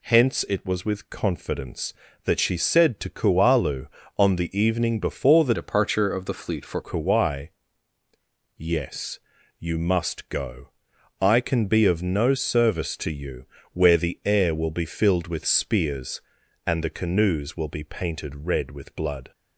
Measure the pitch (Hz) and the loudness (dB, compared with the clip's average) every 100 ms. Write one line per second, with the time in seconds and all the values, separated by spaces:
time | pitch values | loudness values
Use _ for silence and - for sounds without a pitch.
0 | - 117 127 - - 95 - 92 107 104 | 4 4 4 0 -4 -4 -2 -2 -2 -4
1 | - - 101 87 - 71 65 - - - | -6 -2 0 0 -4 -4 -6 -10 -12 -12
2 | - _ - 85 - 87 - 165 160 107 | -20 _ -2 0 0 -2 2 4 4 0
3 | - - 107 90 107 131 85 67 - - | -10 0 2 4 4 4 2 -4 -8 -18
4 | - - 98 90 87 98 110 113 117 113 | -12 2 2 4 0 0 0 2 -2 0
5 | 87 - 131 160 139 107 - 104 104 - | -4 0 4 6 4 -2 0 0 0 0
6 | 101 95 92 95 - 78 - 87 - 87 | 0 -2 -6 -8 -6 -6 -6 -8 -4 -4
7 | 80 113 87 71 73 _ _ _ _ _ | 0 2 0 -2 -10 _ _ _ _ _
8 | _ _ _ _ _ _ 82 80 67 - | _ _ _ _ _ _ -2 -2 -4 -10
9 | - - _ _ _ _ 82 82 85 90 | -12 -14 _ _ _ _ -4 -2 0 0
10 | - - - 78 65 62 - _ _ _ | -2 -10 -8 -6 -6 -10 -18 _ _ _
11 | _ _ 98 117 - 123 104 110 101 82 | _ _ 2 2 2 0 2 4 4 2
12 | 90 95 120 139 - 120 117 82 78 - | 0 2 2 0 0 2 2 0 -6 -6
13 | - 73 69 64 65 - _ 87 90 82 | -6 -6 -8 -10 -16 -20 _ 4 6 6
14 | 85 - 101 104 87 78 80 78 82 - | 2 -2 0 2 2 0 -2 -2 -6 0
15 | 104 90 82 82 - - - 104 76 69 | 2 2 0 -6 -2 -4 0 -2 0 -4
16 | 64 - _ _ _ _ - 82 76 - | -8 -14 _ _ _ _ -2 -2 -2 -4
17 | 87 92 107 78 71 - 78 80 76 - | -2 2 2 0 -4 -6 -6 -6 -10 -6
18 | 90 80 73 71 80 82 65 71 69 - | -4 -4 -8 -8 -2 -2 -2 -10 -12 -6
19 | 78 69 64 _ _ | -6 -6 -12 _ _